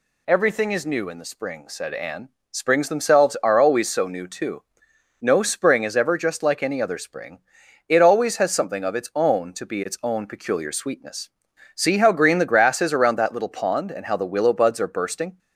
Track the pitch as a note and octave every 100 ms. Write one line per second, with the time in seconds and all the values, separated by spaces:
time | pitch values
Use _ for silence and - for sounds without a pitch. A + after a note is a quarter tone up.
0 | _ _ - F3+ G#3+ G#3+ G#3+ G3 D3+ C3+
1 | F#2 E2+ E2 - G#2 D#2+ D2 - D#2+ D2+
2 | E2+ D#2+ B2+ _ _ - - C3+ C#3+ D3+
3 | - D3 C#3+ - A2+ A2 D3 B2+ G#2+ -
4 | F#2 F2+ F2+ - C#3+ D#2 _ _ _ _
5 | _ _ A#2+ D#3 G#3+ - F3 B2 G#2+ A#2
6 | B2+ E3+ E3 D#3 D3+ C#3 C3+ C#3 G2+ F2
7 | - - - F2 _ _ _ _ _ E3
8 | E3+ G#3 A#3+ - F#3 - G2+ G2 F#2+ A2+
9 | - D3 D#3+ G#2 F2 F2+ B2 G#2+ G2 -
10 | A#2+ A2+ G#2 A2 - F2+ D2+ - C#3 B2+
11 | C#2 - - _ _ _ - - D#3+ G3
12 | A3+ D#3+ D#3 F3 E3 A2 A#2+ - E3+ D3
13 | A#2+ A2+ A2 A#2 G#2+ - G2+ A2 F#3+ -
14 | G#2 G2+ F#2+ G2+ A#2 A#2 A#2 A2+ F#2+ F#2
15 | F2+ - E3+ F#3 _